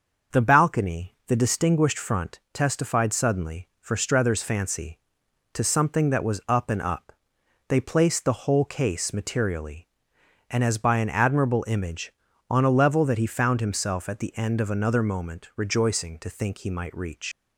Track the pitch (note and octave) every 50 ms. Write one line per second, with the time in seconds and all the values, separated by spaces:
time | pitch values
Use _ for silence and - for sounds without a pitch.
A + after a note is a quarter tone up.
0 | _ _ _ _ _ _ - C3 A#2 A2+ C#3 D3 E3+ E3 - A#2+ G2+ F2+ E2 E2
1 | F2 - _ _ _ - B2+ A#2 B2 A#2 - - E3+ E3 E3+ D3+ D#3 C#3 - -
2 | - - A#2+ F#2 F2 - - - _ _ _ - D3 C#3 - - C3+ - - A#2
3 | A#2 A2 - - - A#2+ G#2 F#2 E2 D#2+ D#2+ F2 F2+ _ _ _ _ - A2+ G#2
4 | - - C#3 C3 B2 A#2+ A2 - - - A2+ G#2 G2 - - - D#2 D#2+ D#2+ _
5 | _ _ _ _ _ _ _ _ _ _ _ - A2+ - - D#3 D3+ D3+ - D#3+
6 | D#3 C#3+ C3+ B2 - A2 G#2 F#2+ _ - A#2+ B2 - - A2+ G2 - F2+ E2+ -
7 | _ - _ _ _ _ _ _ _ _ _ _ _ _ C#3 C3 - - - D#3+
8 | E3+ E3+ - - - C#3 B2 - - - C#3 C#3+ C#3 _ - - C#3 G#2+ E2+ -
9 | - - - G#2 - - - B2+ A2+ G2 F2 D#2+ D2+ D2+ D2 D#2+ - _ _ _
10 | _ _ _ _ _ _ _ _ _ _ - B2 B2 A#2 A2+ G#2+ - B2 A#2 A2+
11 | A2 G#2+ - G2 A#2 C3 C3+ D3 C#3 B2 A#2+ A#2 - G#2+ A2+ G#2 F#2+ E2+ E2 -
12 | - - _ _ _ _ _ _ _ _ A#2 B2+ C3 C3+ B2+ C3 C#3+ D3 C#3+ D#3+
13 | D#3 C3+ B2 G#2+ A2+ - - - B2 B2 B2+ A#2 A#2 G#2 F#2+ - - G2+ F#2+ F#2
14 | - - G2+ - - - _ - A2+ A2 A2+ A2 A2 G2+ G#2 G2+ G#2 A2+ A#2 A#2+
15 | A2 G#2 F#2+ F#2 E2+ E2+ E2 E2+ - - _ - G#2+ G2+ - A#2 A2+ A2+ G2+ -
16 | - E2 D#2+ D#2+ - F2+ - - G#2+ G2+ F#2+ - - G2+ F2+ F2 F2 E2+ - -
17 | F#2 E2 D2 _ - - - _ _ _ _